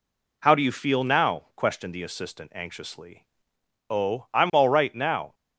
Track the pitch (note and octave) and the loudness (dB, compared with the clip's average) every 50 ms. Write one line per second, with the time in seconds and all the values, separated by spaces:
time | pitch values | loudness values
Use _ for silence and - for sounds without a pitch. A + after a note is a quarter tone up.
0 | _ _ _ _ _ _ _ _ - D3 D#3 D3 C#3+ B2+ - - - C#3+ C3+ B2+ | _ _ _ _ _ _ _ _ 4 4 4 6 4 -2 -2 -2 -2 0 0 0
1 | C3 B2+ C3+ D#3+ E3 B2 F2 D2 _ _ _ - - A2 - - - F2+ E2+ F2+ | 2 0 2 2 2 0 -2 -6 _ _ _ -2 -2 -2 -2 -2 -12 -12 -10 -10
2 | F2 E2 - - F#2 - - - D#2+ D2+ - F#2+ F2 E2+ - - D2+ - - - | -10 -10 -8 -10 -10 -10 -10 -16 -18 -16 -12 -12 -12 -12 -14 -14 -16 -16 -16 -18
3 | E2 F2 E2+ _ _ _ _ _ _ _ _ _ _ _ _ _ _ _ A2 G#2 | -20 -20 -20 _ _ _ _ _ _ _ _ _ _ _ _ _ _ _ -2 -2
4 | G2 G2 A2 B2+ - _ - B2 E3 F3+ E3 D3+ C3+ B2 C3+ D3+ C#3+ - - A#2 | 0 0 -2 -4 -8 _ 2 2 2 4 4 4 4 6 4 2 2 0 -4 -6
5 | C3+ D#3+ D#3 G2 D2+ C#2+ _ _ _ _ _ | -4 -4 -4 -6 -8 -12 _ _ _ _ _